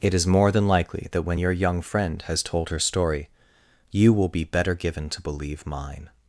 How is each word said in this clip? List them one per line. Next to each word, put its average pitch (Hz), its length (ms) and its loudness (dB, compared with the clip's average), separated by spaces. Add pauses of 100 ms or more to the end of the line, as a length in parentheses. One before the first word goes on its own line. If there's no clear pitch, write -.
It 92 140 2
is 85 100 2
more 95 260 6
than 104 160 2
likely 90 440 0
that 87 100 0
when 85 160 -2
your 90 160 0
young 87 300 0
friend 82 460 -4
has 80 140 -4
told - 280 -4
her 80 100 -4
story, 78 480 -2 (640)
you 110 220 6
will 98 160 2
be 82 160 -2
better 90 280 0
given 80 360 -4
to - 120 -10
believe 73 440 -8
mine. 69 440 -10 (200)